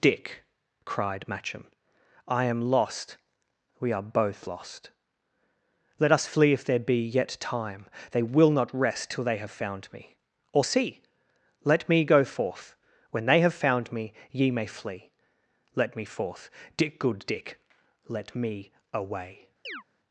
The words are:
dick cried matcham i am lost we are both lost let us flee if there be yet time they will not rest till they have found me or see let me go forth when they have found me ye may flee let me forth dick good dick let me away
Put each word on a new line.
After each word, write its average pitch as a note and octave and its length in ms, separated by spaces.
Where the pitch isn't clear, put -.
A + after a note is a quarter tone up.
dick - 440
cried G2 440
matcham - 420
i B2+ 180
am A#2+ 140
lost A#2+ 580
we B2 120
are G2+ 100
both G#2+ 480
lost - 440
let D3+ 140
us D3 120
flee D3 280
if B2+ 100
there B2 160
be A#2 260
yet B2+ 360
time G#2 480
they A#2+ 100
will D3+ 280
not C3 220
rest B2+ 380
till B2+ 140
they A#2 140
have G#2 120
found G2 400
me - 240
or C#3 120
see A#3 380
let D3+ 260
me E3 160
go C#3+ 200
forth - 500
when A2+ 160
they D3 160
have E3+ 140
found B2 360
me A2 220
ye C3 220
may A#2 160
flee - 460
let A#2+ 220
me A2 100
forth - 460
dick D#3 220
good A2 260
dick - 340
let G#2+ 280
me A2 380
away F#2+ 560